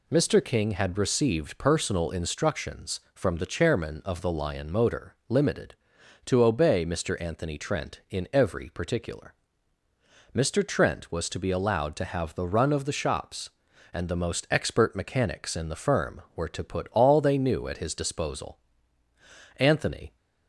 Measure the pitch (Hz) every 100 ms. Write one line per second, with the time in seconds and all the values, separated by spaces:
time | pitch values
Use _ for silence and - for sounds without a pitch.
0 | _ 139 - 208 - 117 104 95 98 92
1 | 95 - 147 82 73 - 135 156 - 95
2 | 82 90 85 - 156 - - 71 - -
3 | _ - 95 85 90 - 165 123 78 76
4 | 98 82 90 80 73 69 76 98 117 67
5 | - _ _ 123 139 - - - _ _
6 | - - - 127 117 113 165 98 82 85
7 | - 92 85 80 80 76 - 92 67 -
8 | _ 98 87 139 113 - 62 - 85 117
9 | - - - _ _ _ _ _ _ _
10 | _ _ _ - 139 - - - 139 71
11 | - 82 - 95 95 92 101 90 76 -
12 | 92 90 82 - 90 104 139 147 139 -
13 | 143 92 - - - _ _ _ - 85
14 | 87 87 87 85 - - - - 113 98
15 | - 131 107 - - 87 80 78 - 123
16 | 64 90 - - 82 - - 85 - 113
17 | 131 151 143 139 131 85 64 71 82 -
18 | - - 78 67 - - _ _ _ _
19 | _ _ - - - - 135 156 92 -
20 | - _ _ _